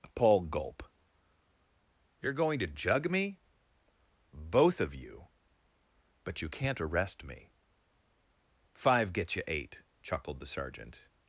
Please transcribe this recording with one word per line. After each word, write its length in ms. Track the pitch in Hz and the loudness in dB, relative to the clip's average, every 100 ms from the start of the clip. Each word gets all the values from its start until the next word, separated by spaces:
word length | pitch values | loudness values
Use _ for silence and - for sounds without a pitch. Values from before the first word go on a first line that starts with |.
| - | -14
Paul 260 | - 113 101 | 4 6 6
gulp. 420 | 85 76 65 - - _ _ _ _ _ _ _ _ _ _ _ _ _ | 2 -4 -6 -10 -18 _ _ _ _ _ _ _ _ _ _ _ _ _
"You're 120 | 135 | -4
going 240 | 139 156 147 | 0 0 2
to 80 | 80 | -2
jug 420 | 73 - 127 165 | -2 2 2 2
me?" 300 | 190 196 196 _ _ _ _ _ _ _ _ _ | 0 -2 -6 _ _ _ _ _ _ _ _ _
"Both 480 | 73 78 113 170 175 | -16 2 6 6 4
of 140 | 85 | -4
you." 320 | 69 58 52 - _ _ _ _ _ _ _ _ _ | -4 -14 -18 -20 _ _ _ _ _ _ _ _ _
"But 180 | - - | -6 -4
you 80 | 76 | -4
can't 320 | - 135 135 | -2 -2 -2
arrest 420 | 80 82 95 - | 0 2 0 -4
me" 280 | 67 57 - _ _ _ _ _ _ _ _ _ _ _ _ | -10 -16 -20 _ _ _ _ _ _ _ _ _ _ _ _
"Five 400 | - 135 123 104 | 0 4 4 2
get 220 | 90 85 | -2 -2
you 80 | - - | -4 -2
eight," 360 | 78 65 - _ _ | -4 -6 -18 _ _
chuckled 380 | - 69 - 67 | -6 -6 -6 -10
the 80 | - | -8
sergeant. 640 | - 67 60 57 - - _ | -6 -8 -10 -16 -18 -20 _